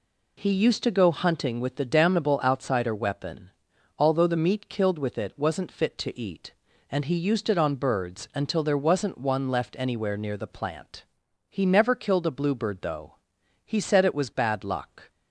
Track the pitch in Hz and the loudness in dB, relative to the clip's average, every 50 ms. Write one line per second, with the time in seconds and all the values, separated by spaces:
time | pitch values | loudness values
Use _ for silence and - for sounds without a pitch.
0 | _ _ _ _ _ _ _ - - 202 196 190 208 240 226 - - 247 185 190 | _ _ _ _ _ _ _ -4 -2 -2 0 4 2 2 2 2 -2 0 4 6
1 | 185 175 156 - - 180 165 - - 131 117 120 123 127 _ - 139 123 160 156 | 4 4 4 2 0 0 0 0 -2 -4 -2 -2 -4 -4 _ -4 -4 2 4 4
2 | 160 180 190 175 143 147 143 - - 131 131 - - - 135 123 117 117 110 104 | 4 4 2 2 2 2 0 2 2 0 0 0 -2 -2 0 0 0 -2 -2 -2
3 | 110 101 98 _ - 87 76 - 95 92 _ _ _ _ _ _ _ _ _ - | -2 -2 -2 _ -8 -10 -10 -10 -16 -20 _ _ _ _ _ _ _ _ _ 2
4 | 147 156 156 160 175 170 170 165 160 175 208 208 - _ - - 190 185 180 156 | 2 4 4 4 2 2 2 2 2 2 0 0 -4 _ -2 0 0 0 2 0
5 | 139 123 - 120 104 95 _ - 143 156 151 190 185 - - - 160 147 _ - | -4 -4 -2 -4 -6 -6 _ -2 -2 0 0 -2 -6 -8 -2 -4 -4 -4 _ -8
6 | - - - - 117 113 - - - - _ _ _ _ _ _ _ _ - 147 | -8 -8 -6 -6 -8 -8 -8 -10 -16 -20 _ _ _ _ _ _ _ _ -4 -4
7 | 135 139 175 170 165 196 220 208 - 233 202 175 156 147 143 123 143 131 113 95 | -2 -2 -2 0 0 0 0 0 0 0 2 2 2 0 0 0 0 0 0 0
8 | 90 87 92 - - - _ 139 143 - - 165 147 151 147 143 139 156 180 180 | -4 -6 -10 -14 -16 -10 _ -4 -4 -2 -2 -2 0 0 -2 0 2 2 0 2
9 | - 190 - - 139 135 131 135 139 131 127 123 120 - - - 127 131 123 113 | 0 -6 -6 -4 -2 -2 -2 0 -2 0 -2 -2 -2 -4 -8 -6 -4 -4 -2 -2
10 | 107 104 104 104 107 104 104 98 107 - - - 113 92 82 71 57 _ - - | -2 -4 -4 -4 -4 -6 -6 -6 -8 -12 -8 -8 -8 -8 -8 -10 -16 _ -20 -20
11 | - _ _ _ _ _ _ _ _ _ _ - 196 185 185 202 220 247 247 247 | -20 _ _ _ _ _ _ _ _ _ _ 0 2 4 6 6 4 4 0 -2
12 | - - 196 180 160 165 131 - 143 143 139 113 120 104 101 92 - 85 80 78 | 0 0 0 0 0 -2 -4 0 -2 -2 0 0 -2 -4 -4 -4 -6 -6 -6 -6
13 | 76 80 - _ _ _ _ _ _ _ _ _ _ _ - 214 - - 214 190 | -10 -14 -20 _ _ _ _ _ _ _ _ _ _ _ -4 -4 0 4 4 4
14 | 185 185 - 143 139 120 _ - 123 110 107 98 - 98 95 73 - _ _ - | 4 4 2 0 -4 -2 _ -2 0 0 0 -2 -2 -4 -4 -4 -6 _ _ -20
15 | - _ _ _ _ _ | -20 _ _ _ _ _